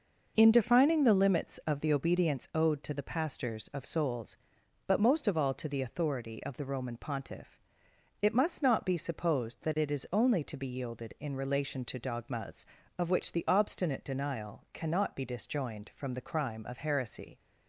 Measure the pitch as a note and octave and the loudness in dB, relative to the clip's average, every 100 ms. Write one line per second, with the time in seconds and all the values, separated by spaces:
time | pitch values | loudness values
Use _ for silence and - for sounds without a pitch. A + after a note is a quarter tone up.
0 | _ _ _ - A3 A3+ - B3 D4 D#4+ | _ _ _ 6 8 8 6 6 6 6
1 | C4 G3 G3 F#3 - - - C#3+ D#3 C#3+ | 4 6 4 2 0 -6 -2 -2 2 2
2 | E3+ F3 E3 C#3 - D#3+ D#3+ D3 - C#3+ | 2 2 2 0 -2 0 2 0 -4 -6
3 | - E3+ D#3 - A#2+ A2 - C#3+ - E3 | -6 -6 -4 -4 -4 -4 -6 -4 -2 0
4 | C#3+ A#2+ G#2+ - _ _ _ _ - G3 | 0 -2 -8 -12 _ _ _ _ -2 4
5 | G#3+ D#4 - D#3+ C3+ C3 D3 C#3 B2+ - | 4 4 2 2 0 0 -4 -4 -4 -2
6 | D#3+ C3 A2+ A2+ C#3+ C3 C3+ C3+ B2+ A#2+ | -2 -2 -6 -8 -8 -6 -4 -4 -4 -6
7 | - C#3 - F#2 - _ _ _ _ _ | -6 -6 -6 -10 -12 _ _ _ _ _
8 | _ _ G#3 A3 E4 - C4+ A3 - F3 | _ _ 0 2 0 2 2 2 0 0
9 | - - F3 C#3+ A#2 - D#3+ D#3 D3 D3 | -2 -2 0 0 -2 -4 -2 0 0 -2
10 | - G3+ B3+ G3 - C#3 C3 B2+ A#2+ A2+ | 0 2 4 2 0 -4 -4 -4 -4 -6
11 | A2+ - C#3+ C3+ C3+ C#3 C#3 C3 B2 B2+ | -10 -8 -6 -2 0 0 0 -4 -4 -4
12 | C3 A#2 - A#2+ G#2 - - - _ - | -4 -6 -4 -6 -4 -8 -12 -20 _ -4
13 | E3+ F3+ - F3 - F#3+ G#3 - E3 C#3 | 0 0 0 -2 2 2 2 0 -2 -2
14 | - C3 C#3+ B2 G#2+ B2 _ - D#3+ F3 | -4 -2 -2 -4 -6 -10 _ -6 -2 0
15 | G#3 - B2+ B2 - D3 B2+ G#2+ G2+ - | -2 -4 -6 -4 -4 -2 -4 -6 -12 -8
16 | C#3 B2 - D#3+ C3 A2 A2 B2 D#3 C#3+ | -4 -4 -4 -4 -2 -4 -8 -6 -2 0
17 | B2+ - - - _ _ | -2 -4 -8 -16 _ _